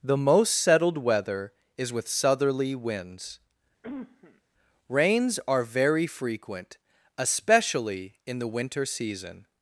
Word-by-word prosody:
The 140 +1 +1
most 140 +11 +5
settled 170 -1 +4
weather 100 -6 -2 0.2
is 130 -2 -5
with 115 -1 -6
southerly 135 -1 +1
winds. 95 - -9 1.5
Rains 235 +1 +2
are 130 -2 +1
very 135 +8 +1
frequent, 110 - -8 0.4
especially 110 - +1
in 125 -1 -8
the 120 - -5
winter 125 +4 -5
season. 100 -9 -7
130 Hz, 105 wpm, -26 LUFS, 110-140 Hz, 1.5 s, most